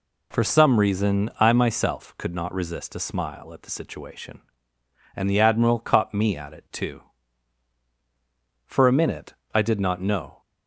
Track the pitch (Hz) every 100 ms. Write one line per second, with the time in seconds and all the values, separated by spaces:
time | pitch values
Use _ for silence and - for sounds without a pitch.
0 | _ _ _ - 110 - 151 113 101 95
1 | 101 98 104 - 110 120 120 - 90 71
2 | - - 98 87 85 95 82 80 - -
3 | - 92 78 71 82 82 - - 80 -
4 | 71 - - - _ _ _ _ _ _
5 | _ - 98 101 110 110 117 120 - 113
6 | - 101 110 76 71 78 _ - 87 71
7 | _ _ _ _ _ _ _ _ _ _
8 | _ _ _ _ _ _ _ - 127 135
9 | 156 76 - _ _ 110 104 104 95 90
10 | 95 101 69 - _ _